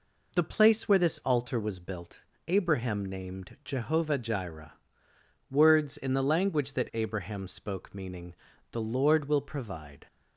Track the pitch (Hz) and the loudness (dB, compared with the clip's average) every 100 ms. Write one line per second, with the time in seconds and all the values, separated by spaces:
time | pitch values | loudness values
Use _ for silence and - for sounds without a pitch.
0 | _ _ _ - 165 - 220 220 - 196 | _ _ _ -4 -2 4 4 4 4 4
1 | 170 - 139 123 123 120 104 92 90 90 | 4 0 0 0 2 -2 -2 -4 -6 -8
2 | 87 - _ _ - 190 170 139 117 104 | -8 -18 _ _ 0 0 2 0 2 -2
3 | 98 95 92 95 92 - - 131 107 160 | -2 -4 -6 -8 -10 -14 -6 -4 0 0
4 | 156 139 117 104 90 80 76 - _ _ | 0 -2 0 -2 -2 -8 -14 -18 _ _
5 | _ _ _ _ _ 135 156 156 147 - | _ _ _ _ _ 4 6 6 2 -6
6 | 135 131 135 160 196 160 127 - 120 113 | -2 0 2 2 2 0 -2 -4 -2 -2
7 | 110 107 90 101 95 - - 95 - 98 | -2 -4 -4 -6 -6 -6 -4 -6 -6 -8
8 | 95 90 87 - - _ _ 117 110 123 | -6 -8 -10 -14 -20 _ _ -4 -2 2
9 | 143 156 139 147 143 147 110 82 73 71 | 4 4 2 -2 0 -8 -6 -8 -10 -16
10 | - _ _ | -20 _ _